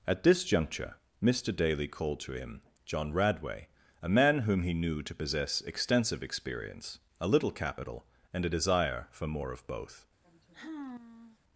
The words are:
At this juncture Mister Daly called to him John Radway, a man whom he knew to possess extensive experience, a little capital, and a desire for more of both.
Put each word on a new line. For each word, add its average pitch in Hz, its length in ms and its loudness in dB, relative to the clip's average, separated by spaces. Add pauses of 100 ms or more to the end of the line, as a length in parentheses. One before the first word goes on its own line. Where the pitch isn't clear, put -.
At 92 160 0
this 175 200 8
juncture - 520 0 (260)
Mister 120 300 2
Daly 80 360 2
called 73 340 -4
to - 100 -10
him 62 320 -10 (220)
John 76 280 -4
Radway, 78 540 0 (340)
a 82 60 -6
man 139 320 6
whom 101 240 2
he 87 100 0
knew 82 280 0
to - 140 -8
possess 73 440 -2
extensive 113 640 -2
experience, 53 760 -8 (200)
a 85 80 -2
little 127 240 4
capital, 64 560 -8 (260)
and 90 120 -2
a 85 100 0
desire 80 560 0
for - 160 -6
more 73 240 -4
of - 160 -12
both. - 380 -12 (1500)